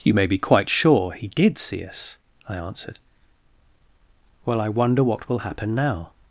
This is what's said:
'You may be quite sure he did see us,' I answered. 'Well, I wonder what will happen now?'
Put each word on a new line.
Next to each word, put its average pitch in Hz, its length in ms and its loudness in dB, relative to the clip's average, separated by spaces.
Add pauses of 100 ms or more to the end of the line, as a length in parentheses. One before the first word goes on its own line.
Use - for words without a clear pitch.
'You 127 100 6
may 98 120 4
be 95 120 0
quite 98 320 2
sure 101 420 2
he - 160 -10
did 165 300 0
see 90 280 -6
us,' - 320 -14 (300)
I 104 80 -8
answered. - 420 -10 (1500)
'Well, 120 140 0
I 107 100 0
wonder 120 340 2
what 117 260 0
will 123 100 0
happen 107 360 -6
now?' 117 360 -2 (180)